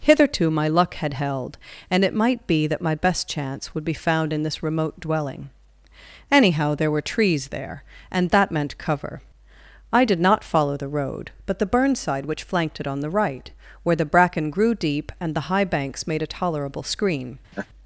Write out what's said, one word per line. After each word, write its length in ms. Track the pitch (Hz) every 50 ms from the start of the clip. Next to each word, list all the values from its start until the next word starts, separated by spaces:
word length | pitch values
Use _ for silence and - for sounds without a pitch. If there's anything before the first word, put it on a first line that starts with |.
Hitherto 480 | - 294 302 294 294 277 - - 175 160
my 180 | 156 156 151
luck 280 | 156 156 170 180 175 -
had 180 | - 165 147 127
held, 440 | 123 156 139 139 131 123 135 - - - - - - - -
and 140 | 185 185 196
it 120 | 185 -
might 320 | 214 220 247 262 - -
be 180 | - 170 156 151
that 160 | 151 156 -
my 140 | - 160 156
best 340 | 151 - 185 175 - - -
chance 460 | - 151 143 135 135 - - - -
would 100 | 160 151
be 80 | 165 156
found 400 | - - 170 160 160 160 151 156
in 80 | 151
this 220 | 151 151 - - -
remote 360 | 156 156 160 156 160 - -
dwelling. 500 | - 156 160 156 147 135 - - 143 139 _ _ _ _ _ _ _ _ - - - - - - - _
Anyhow 420 | 277 285 247 185 156 156 151 147 151
there 180 | - 170 156
were 100 | 151 151
trees 480 | - - - - 220 190 165 143 131 -
there, 340 | - - 135 - 170 - - - - - - -
and 200 | - 185 180 170
that 200 | - 202 202 -
meant 280 | 165 151 147 143 - -
cover. 420 | - - 151 143 - - - 160 - - - _ _ - - - - - - - - - -
I 100 | 240 262
did 140 | 214 196 165
not 240 | 175 185 214 - -
follow 320 | - - 160 147 143 143
the 120 | 139 143
road, 420 | 139 147 147 139 131 117 107 - - - - -
but 140 | - 190 -
the 60 | 208
burnside 580 | 190 - 247 262 277 262 - - - 139 135 139
which 200 | 143 156 - -
flanked 340 | - 190 175 165 147 - -
it 80 | 143
on 140 | 143 139 139
the 100 | 143 151
right, 400 | 175 214 214 160 135 127 - - - - - - - - -
where 120 | 170 170
the 100 | 151 160
bracken 440 | 147 - 175 180 175 - 170 156 151
grew 240 | 143 180 214 233 233
deep 380 | - 190 151 143 147 - - - -
and 160 | 180 165 151
the 120 | 156 135
high 180 | - 185 196 202
banks 420 | 180 175 147 139 139 - - -
made 160 | - 156 156 156
a 40 |
tolerable 560 | - - - 185 180 160 147 143 139 - - -
screen. 540 | - - - 214 196 165 135 127 127 113 - - - - - - _ - - -